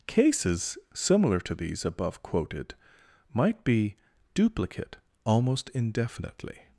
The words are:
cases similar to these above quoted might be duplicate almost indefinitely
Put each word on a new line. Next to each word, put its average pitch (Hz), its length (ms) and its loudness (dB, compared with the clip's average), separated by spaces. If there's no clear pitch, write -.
cases 220 680 2
similar 175 460 4
to 85 180 -4
these 82 300 -6
above 87 380 -4
quoted - 500 -4
might 160 320 0
be 110 320 2
duplicate - 640 -2
almost 123 440 2
indefinitely - 880 -4